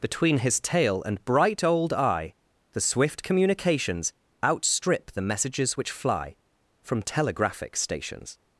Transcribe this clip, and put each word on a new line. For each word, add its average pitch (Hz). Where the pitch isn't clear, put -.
Between 156
his 123
tail 113
and 104
bright 165
old 165
eye 98
The 107
swift -
communications 180
Outstrip -
the 98
messages 117
which -
fly 80
From 113
telegraphic 110
stations. -